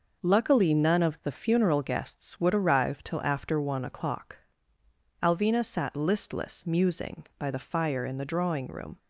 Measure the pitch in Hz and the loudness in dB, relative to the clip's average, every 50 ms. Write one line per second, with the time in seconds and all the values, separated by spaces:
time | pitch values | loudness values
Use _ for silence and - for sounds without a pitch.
0 | _ _ _ _ - 175 190 220 233 - 285 240 196 160 151 151 151 160 170 175 | _ _ _ _ 2 2 2 4 6 4 4 6 6 6 4 4 4 4 4 4
1 | 170 160 151 _ _ 147 135 - - - 226 240 226 180 151 143 135 - 127 - | 2 2 0 _ _ -8 -8 -4 0 2 2 4 4 4 2 2 0 -2 -4 -4
2 | 123 - - _ - - - - 170 180 202 208 190 175 143 131 131 131 143 - | -4 -8 -14 _ -12 -12 -6 0 0 2 2 2 2 4 4 4 2 0 -4 -6
3 | - - - 151 - 143 143 139 - - 160 151 143 143 139 131 127 - - - | -6 -6 -6 -2 0 -2 -2 -2 -2 -2 -2 -2 0 -2 -2 -4 -4 -6 -8 -6
4 | - 151 123 - - _ - - _ _ _ _ _ _ _ _ _ _ _ _ | -4 -4 -4 -6 -10 _ -20 -20 _ _ _ _ _ _ _ _ _ _ _ _
5 | _ _ _ _ - 170 170 170 208 214 226 240 233 - - 175 147 - - 143 | _ _ _ _ 0 0 2 2 2 2 2 0 -2 -2 -4 -4 -4 -4 -2 -2
6 | 151 165 208 208 - - - - - - - - - 170 160 170 185 185 165 - | 0 0 0 0 -2 -6 -6 -6 -6 -6 -10 -10 -4 -2 0 2 2 2 0 -2
7 | - - - 165 - _ _ _ 151 139 131 127 - - - 165 160 156 139 127 | -8 -8 -8 -14 -16 _ _ _ -6 -4 -4 -6 -8 -4 -4 -2 -2 0 -2 -2
8 | 123 127 135 131 139 143 165 175 180 180 160 143 127 - - - - 78 - _ | -4 -4 -4 -6 -6 -4 -2 -2 0 0 -2 -2 -4 -6 -10 -10 -10 -10 -14 _
9 | _ | _